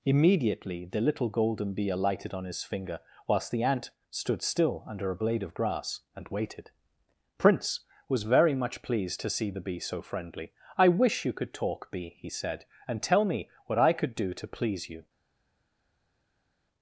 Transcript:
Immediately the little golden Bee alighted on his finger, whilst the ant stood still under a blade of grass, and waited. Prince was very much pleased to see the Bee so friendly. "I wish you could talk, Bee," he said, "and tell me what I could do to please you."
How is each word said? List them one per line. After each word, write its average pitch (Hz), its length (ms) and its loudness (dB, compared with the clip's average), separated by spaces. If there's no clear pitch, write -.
Immediately 135 800 2
the 104 160 -2
little 123 280 0
golden 107 440 0
Bee 101 160 0
alighted 95 440 0
on 92 120 -4
his 90 180 -8
finger, 92 380 -6
whilst - 240 0
the 117 100 0
ant 127 300 -2
stood - 320 -4
still 147 460 0
under 98 240 -4
a 90 40 -2
blade 110 280 0
of 87 100 -8
grass, 95 480 -2
and 82 140 -10
waited. - 420 -6
Prince - 440 4
was 120 140 2
very 139 320 6
much 127 260 -4
pleased 101 400 -2
to 110 100 -4
see 107 200 -2
the 92 100 -6
Bee 90 200 -4
so 90 200 -6
friendly. 85 540 -8
"I 185 100 8
wish 190 380 4
you 120 80 0
could - 180 -6
talk, - 400 -4
Bee," 87 260 -8
he 85 120 -10
said, 82 340 -6
"and 113 140 -4
tell 208 240 4
me 131 240 -2
what 113 120 0
I 143 140 6
could 151 240 -2
do 95 160 0
to - 160 -8
please 104 400 -4
you." 80 160 -12